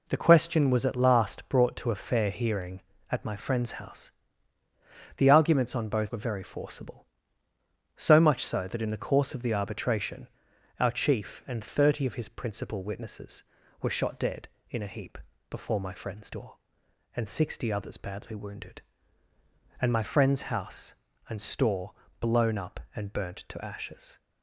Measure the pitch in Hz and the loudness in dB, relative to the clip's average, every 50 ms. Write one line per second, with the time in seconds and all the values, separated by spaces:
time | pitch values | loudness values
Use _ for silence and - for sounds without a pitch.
0 | _ _ 139 - - - 170 160 - - - 160 147 135 127 120 117 127 - 123 | _ _ -4 2 8 8 8 8 8 4 2 4 4 4 4 4 2 0 0 4
1 | 127 127 127 120 107 - - - - _ - 131 123 120 123 - - 120 107 - | 4 6 6 6 4 0 -4 -12 -8 _ 4 4 4 4 2 -2 -2 -2 -2 -2
2 | - - 127 117 107 101 90 - 120 113 107 98 90 90 92 92 _ _ _ _ | -2 -2 0 2 2 0 -2 -2 -2 -2 -2 -2 -4 -6 -10 -12 _ _ _ _
3 | _ _ - 120 - 113 104 98 - - 131 123 123 113 - - 104 - - - | _ _ -6 -4 -4 -6 -6 -6 -2 -2 0 0 0 -2 -4 -8 -10 -14 -14 -14
4 | - - _ _ _ _ _ _ _ _ _ _ _ _ _ _ _ _ - - | -16 -16 _ _ _ _ _ _ _ _ _ _ _ _ _ _ _ _ -20 -20
5 | - - - - - 135 139 160 156 160 156 139 123 - - 123 110 107 113 110 | -20 -20 -2 4 6 8 8 8 8 6 4 2 2 0 -2 -4 -2 0 0 0
6 | 107 104 - 104 - 120 107 98 92 - - 92 90 - - - - - - - | 0 -2 -4 -4 -4 -4 -4 -4 -8 -10 -10 -10 -8 -8 -10 -10 -10 -12 -14 -16
7 | _ _ _ _ _ _ _ _ _ _ _ _ _ _ _ _ _ _ _ - | _ _ _ _ _ _ _ _ _ _ _ _ _ _ _ _ _ _ _ -6
8 | - - 156 156 165 156 131 - - - - 101 92 95 - 107 113 107 107 107 | 6 8 8 8 8 6 4 4 -2 -2 -2 -2 -4 -4 -4 -4 -2 -4 -4 -4
9 | - - 139 143 139 - - 120 120 120 110 101 101 98 107 - - 131 113 107 | -2 2 2 2 2 0 -6 -4 -2 -2 0 0 -2 -2 -4 -4 -2 -2 -2 -2
10 | - - - - 123 - _ _ _ _ _ _ _ _ _ - 127 120 - - | -2 -6 -10 -12 -14 -18 _ _ _ _ _ _ _ _ _ -2 -2 0 0 0
11 | - - 135 110 101 - - - _ - 123 113 - - - - 143 147 139 - | 2 2 2 2 0 -8 -14 -14 _ -6 -6 -6 -6 -4 2 4 4 4 4 2
12 | 139 123 - - 113 - _ - - 117 98 - 117 104 117 98 92 101 104 120 | -2 -2 -2 -4 -8 -8 _ -6 -6 -4 -4 -4 -4 -4 -6 -6 -4 -6 -6 -6
13 | 117 104 - - - - - - _ _ _ _ _ _ _ _ - 120 - - | -8 -10 -10 -12 -12 -10 -12 -12 _ _ _ _ _ _ _ _ -4 -2 0 0
14 | 135 104 - - 131 110 85 - - - _ _ _ _ - 117 107 98 - 113 | -2 -2 -2 -2 -2 -2 -2 -4 -12 -18 _ _ _ _ -8 -6 -6 -6 -8 -10
15 | 92 - _ - - - _ _ _ _ - 110 - - 113 101 95 92 87 - | -12 -12 _ -16 -16 -16 _ _ _ _ -12 -10 -4 -2 -2 -2 -2 -6 -8 -8
16 | - 101 95 104 104 - - 104 117 117 - _ _ _ _ _ _ _ _ _ | -8 -8 -8 -8 -12 -10 -10 -10 -10 -12 -18 _ _ _ _ _ _ _ _ _
17 | _ _ _ 123 113 - - - 156 151 - - - 113 104 101 95 - - - | _ _ _ -6 -2 -2 2 0 0 0 0 -4 -2 -2 -2 -2 -4 -6 -10 -8
18 | - 101 98 101 - - 110 104 104 101 101 101 98 - - - _ _ _ _ | -8 -8 -8 -8 -10 -10 -10 -8 -8 -10 -10 -10 -14 -14 -16 -20 _ _ _ _
19 | _ _ _ _ _ _ _ _ _ _ _ _ _ _ _ - - 120 120 113 | _ _ _ _ _ _ _ _ _ _ _ _ _ _ _ -2 -2 0 0 0
20 | 107 - - 147 139 135 139 131 - - 123 101 92 - - - - - - _ | -2 2 4 4 4 4 4 0 -2 -2 -4 -4 -4 -6 -6 -6 -6 -6 -10 _
21 | _ _ _ _ _ - 113 104 - - - - 139 113 101 92 92 98 _ _ | _ _ _ _ _ -10 -4 -2 -2 -2 0 2 2 2 2 -2 -4 -10 _ _
22 | _ _ _ _ - 117 113 120 117 113 110 104 92 - _ - - _ _ 110 | _ _ _ _ -2 2 2 4 4 2 0 -2 -6 -6 _ -14 -14 _ _ -8
23 | 101 101 - - 95 90 - - - _ - - - 104 98 - - - - - | -8 -4 -4 -4 -4 -4 -8 -12 -12 _ -10 -10 -8 -10 -10 -10 -12 -12 -12 -14
24 | - - - - _ _ _ _ | -14 -14 -14 -16 _ _ _ _